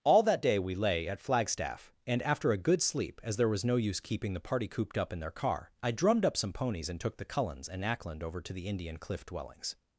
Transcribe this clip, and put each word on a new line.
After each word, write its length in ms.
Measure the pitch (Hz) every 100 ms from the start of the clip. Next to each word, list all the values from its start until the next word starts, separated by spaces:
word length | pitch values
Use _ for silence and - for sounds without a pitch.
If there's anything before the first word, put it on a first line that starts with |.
All 200 | 139 196
that 180 | 220 165
day 160 | 139 101
we 160 | 92
lay 340 | 92 104 85 82
at 120 | 101
Flagstaff, 720 | - 123 104 - 73 - - _ -
and 160 | 123
after 280 | 143 147 143
a 60 | 101
good 240 | 117 175
sleep, 400 | - 147 92 -
as 140 | 113 107
there 100 | 113
was 160 | 107
no 120 | 117
use 240 | 123 107 90
keeping 340 | - 107 104
the 60 | 90
party 280 | - 131 107
cooped 300 | - 104 110
up 160 | 92
in 60 | 87
their 100 | 80
car, 400 | - 135 87 - _
I 80 | 123
drummed 340 | 113 180 233
up 100 | 190
some 160 | - 104
ponies 380 | - 127 92 78
and 100 | 85
took 200 | 117 -
the 80 | 98
Cullens 420 | - 104 71 67
and 160 | 92
Ackland 400 | 101 117 87 78
over 160 | 82 87
to 140 | -
the 120 | 92 90
Indian 300 | 101 82 80
cliff 300 | - 92 -
dwellings. 500 | 85 65 - - - _